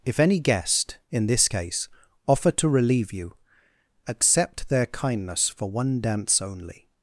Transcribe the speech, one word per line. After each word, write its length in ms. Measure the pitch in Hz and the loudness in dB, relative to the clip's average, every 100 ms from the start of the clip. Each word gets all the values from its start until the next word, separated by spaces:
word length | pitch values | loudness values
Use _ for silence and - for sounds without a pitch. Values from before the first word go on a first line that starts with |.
If 160 | - 113 | -2 2
any 200 | 160 196 | 4 4
guest, 580 | 139 101 - - - - _ | 2 0 0 -2 -2 -12 _
in 160 | 127 107 | -2 0
this 220 | 120 - | 2 2
case, 420 | 101 87 - - - _ _ - | 0 -4 -8 -10 -16 _ _ 0
offer 220 | 135 180 | 4 4
to 160 | - 160 | 2 2
relieve 460 | 135 120 127 101 | 2 4 2 0
you, 220 | 98 87 - _ _ _ _ _ _ - | -8 -12 -14 _ _ _ _ _ _ -12
accept 600 | 117 - - 180 - - | 0 2 2 0 -4 -2
their 180 | 131 120 | 0 0
kindness 640 | - 139 113 92 85 - | -2 -2 -2 -4 -4 -4
for 200 | - 101 | -4 -6
one 300 | 107 131 127 | -2 -2 0
dance 420 | 113 104 98 - | -2 -2 -2 -2
only. 460 | 98 95 85 - _ _ | -2 -10 -14 -16 _ _